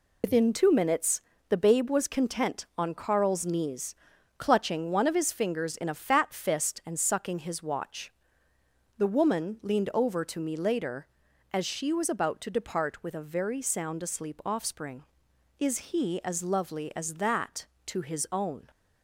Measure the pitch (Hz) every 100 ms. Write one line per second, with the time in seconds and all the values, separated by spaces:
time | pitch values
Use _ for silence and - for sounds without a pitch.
0 | _ _ - 240 226 220 392 269 165 165
1 | - - _ _ _ 185 208 247 254 277
2 | 269 - 247 - 247 - - - 170 160
3 | - 208 196 185 175 170 156 127 - -
4 | _ _ _ _ - 233 - 160 165 185
5 | 269 339 320 - 196 160 165 - 165 151
6 | - 269 - - - 151 - - - 165
7 | - 196 - 175 160 165 156 139 - -
8 | - _ _ _ _ _ _ _ _ -
9 | 202 226 320 180 170 220 196 208 196 -
10 | 247 180 160 175 160 156 185 240 143 127
11 | - _ _ _ _ 190 175 - 277 330
12 | 330 233 160 - - 190 - 170 151 -
13 | 175 160 151 175 196 269 254 196 160 160
14 | 170 - 156 151 190 226 - - 147 131
15 | - _ _ _ _ _ 285 - - 349
16 | 208 175 - 175 180 190 175 156 151 -
17 | 160 160 208 220 - - - _ - 190
18 | 143 156 - 190 196 131 - _ _ _